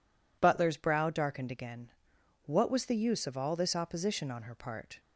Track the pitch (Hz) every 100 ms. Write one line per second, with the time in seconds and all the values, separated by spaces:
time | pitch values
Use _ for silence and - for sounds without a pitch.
0 | _ _ _ _ 180 160 170 151 165 151
1 | 160 160 143 139 127 127 120 120 120 _
2 | _ _ _ _ - 160 240 247 - 226
3 | 233 214 - 131 139 165 175 175 170 170
4 | 196 202 143 120 110 117 131 110 - -
5 | _